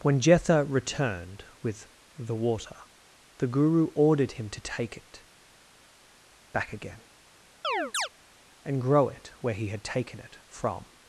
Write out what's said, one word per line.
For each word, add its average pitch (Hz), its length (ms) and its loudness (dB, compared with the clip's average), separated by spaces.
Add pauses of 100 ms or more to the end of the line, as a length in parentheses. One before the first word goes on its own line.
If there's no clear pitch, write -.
When 143 160 4
Jetha 160 480 6
returned 104 760 -4 (160)
with 110 260 -6 (300)
the 117 180 -6
water, 113 400 -2 (640)
the - 80 0
Guru 151 500 4
ordered 147 380 4
him 107 180 -10
to - 100 -12
take - 360 -6
it. - 280 -20 (1300)
back - 200 -4
again, 98 280 -14 (1600)
and 139 180 -2
grow 135 280 4
it - 320 -16
where 120 120 -2
he 104 140 -4
had 104 160 -8
taken - 360 -6
it - 280 -20
from. - 380 -6 (240)